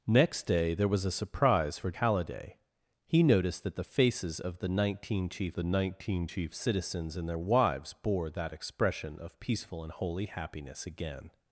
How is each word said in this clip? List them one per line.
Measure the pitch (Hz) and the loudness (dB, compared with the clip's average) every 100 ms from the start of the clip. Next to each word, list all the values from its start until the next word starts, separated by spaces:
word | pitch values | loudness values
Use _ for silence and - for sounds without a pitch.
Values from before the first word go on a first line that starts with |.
| - | 6
Next | 113 165 - | 6 6 0
day | - 87 82 | 0 2 2
there | 82 101 | 2 2
was | 98 | 2
a | 95 | 0
surprise | - 95 - 135 95 76 - | -4 -6 2 4 4 2 -2
for | 95 | -6
Halliday. | - 117 101 78 55 - - _ _ _ _ | 0 0 2 -2 -8 -12 -18 _ _ _ _
He | _ 165 | _ 6
noticed | 165 101 90 - | 8 6 4 -2
that | 98 | -6
the | - | -6
faces | 87 - 127 - 87 78 | -4 4 4 2 -6 -4
of | 92 87 | -6 -4
the | 92 | 0
nineteen | 95 101 101 - 101 92 | 2 0 -2 -4 -2 -2
chief | - 90 | -2 -4
the | 87 | -2
nineteen | 85 95 95 90 - 90 | 0 0 0 -4 -4 -2
chief | 85 - 82 | -2 -4 -4
citizens | - - 98 - 90 80 | -4 -2 -2 -2 -6 -6
and | 80 82 | -6 -4
their | 82 | -4
wives | 90 123 107 67 76 | 2 2 2 0 -10
bore | - 110 95 80 | -6 -2 -2 -2
that | 82 82 | -6 -8
expression | - - - 101 - 76 76 | -8 -14 0 0 0 -10 -10
of | 85 _ | -12 _
peaceful | - 110 - 85 | -4 -4 -4 -10
and | 80 | -10
holy | - 90 87 104 | -4 -4 -2 -6
happiness | - 80 76 69 67 - | -6 -8 -10 -12 -12 -12
again. | 80 82 69 80 _ _ | -8 -8 -8 -14 _ _